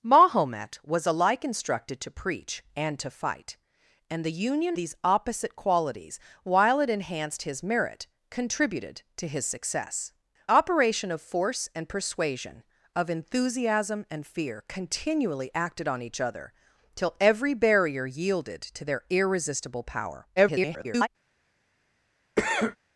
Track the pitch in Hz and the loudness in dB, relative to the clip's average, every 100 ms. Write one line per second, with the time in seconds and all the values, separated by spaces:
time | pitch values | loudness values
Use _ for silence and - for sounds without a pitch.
0 | 226 285 359 214 139 107 110 - 143 165 | 8 10 10 6 0 -2 -10 -14 -2 0
1 | 170 160 180 254 285 220 - 117 - 135 | 2 4 4 2 -2 -4 -2 -2 -2 -10
2 | - - 190 123 - - _ - 156 143 | -10 -6 -6 -6 -8 -12 _ -6 -4 -4
3 | 135 - 151 82 - - _ _ _ _ | -8 -4 -4 -4 -12 -18 _ _ _ _
4 | _ 165 160 160 226 294 349 349 165 - | _ -4 -4 -2 0 0 0 -2 -6 -2
5 | 180 202 - 220 - - 202 175 156 107 | 2 2 0 -6 -8 -4 2 2 0 -6
6 | 85 - - - 190 185 214 277 277 208 | -14 -18 -18 -14 2 4 6 4 2 -2
7 | 170 165 151 - 165 135 180 233 165 53 | -4 -6 -6 -6 -8 -6 -2 -2 -2 -6
8 | - _ _ - 240 - 294 156 87 - | -18 _ _ -6 -4 0 0 0 -8 -14
9 | _ - 170 143 113 - - 147 - - | _ -10 -6 -4 -4 -6 -4 -4 -4 -8
10 | - _ _ _ - 254 320 339 233 214 | -10 _ _ _ 4 4 4 4 4 2
11 | 196 160 - - 196 262 - 165 165 202 | -4 -6 -4 -2 -2 -4 -8 -8 -6 -6
12 | - - 156 127 90 73 _ _ _ - | -6 -2 -2 -2 -10 -16 _ _ _ -4
13 | 170 165 - 254 254 240 233 214 208 208 | -2 -4 -2 -2 0 0 0 0 0 -6
14 | - 156 147 - 147 104 - 190 180 - | -6 -10 -8 -6 -6 -6 -10 -10 -6 -4
15 | 302 320 226 139 131 160 170 - 151 127 | -2 0 0 -2 -4 -4 -4 -2 -4 -2
16 | 120 - 123 107 69 _ _ _ _ - | -6 -4 -4 -4 -16 _ _ _ _ -4
17 | 175 - 202 214 285 247 226 208 170 135 | -4 4 4 4 0 2 6 6 4 0
18 | 131 131 185 185 147 82 - - 147 135 | -4 -4 -2 -2 -2 -12 -12 -10 -4 -4
19 | _ 185 190 185 151 135 127 123 - 120 | _ 2 2 2 0 -6 -6 -10 -6 -6
20 | 101 67 - 185 202 156 151 165 120 240 | -6 -10 -2 4 4 4 0 -4 -4 0
21 | 233 _ _ _ _ _ _ _ _ _ | 0 _ _ _ _ _ _ _ _ _
22 | _ _ _ - 855 880 311 - _ | _ _ _ -2 0 0 -2 -6 _